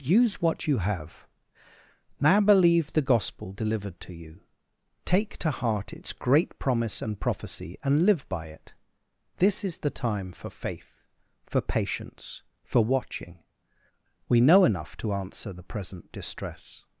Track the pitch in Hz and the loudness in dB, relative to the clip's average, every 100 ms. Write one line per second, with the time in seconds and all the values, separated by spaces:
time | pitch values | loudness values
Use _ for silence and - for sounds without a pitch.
0 | 131 208 240 - 165 - - 127 92 90 | 4 4 4 2 -2 -2 -2 0 0 -2
1 | 78 - - _ _ _ _ - _ _ | -6 -16 -20 _ _ _ _ -20 _ _
2 | _ - 143 202 202 196 175 170 156 - | _ 0 2 4 6 6 6 4 2 -2
3 | 135 117 - - 95 98 110 110 98 87 | 2 2 2 -6 -12 -4 -2 -2 -4 -10
4 | - 85 80 82 _ _ _ _ _ _ | -12 -12 -12 -16 _ _ _ _ _ _
5 | - 190 214 - 160 127 123 107 - - | 2 2 2 -4 -4 -2 -2 -2 -4 -8
6 | - - 120 143 185 - 135 120 113 - | -8 -4 2 2 2 -4 -2 0 0 -2
7 | 123 104 123 107 104 - 87 - 139 147 | -4 -2 -2 -2 -4 -4 -6 -6 0 2
8 | 190 170 - 85 80 78 - - _ _ | 4 2 -2 -8 -6 -14 -18 -20 _ _
9 | _ _ _ - 196 - 196 - 147 - | _ _ _ 0 2 2 -4 -4 -4 -2
10 | 120 104 92 - 104 - 107 85 - _ | -2 -2 -6 -8 -12 -6 -6 -6 -14 _
11 | _ _ _ _ _ 131 - 117 101 - | _ _ _ _ _ -2 2 0 0 -4
12 | 104 - - - _ _ _ 123 110 131 | -8 -12 -14 -14 _ _ _ 2 2 0
13 | - - - 87 _ _ _ _ _ _ | -2 -12 -12 -18 _ _ _ _ _ _
14 | _ _ _ 120 127 190 165 90 78 - | _ _ _ 4 6 6 6 0 -6 -6
15 | 107 98 95 - 101 90 - 107 92 92 | -4 -4 -4 -8 -8 -10 -8 -6 -6 -10
16 | - 104 - - 92 82 - - _ _ | -12 -10 -8 -6 -8 -10 -14 -16 _ _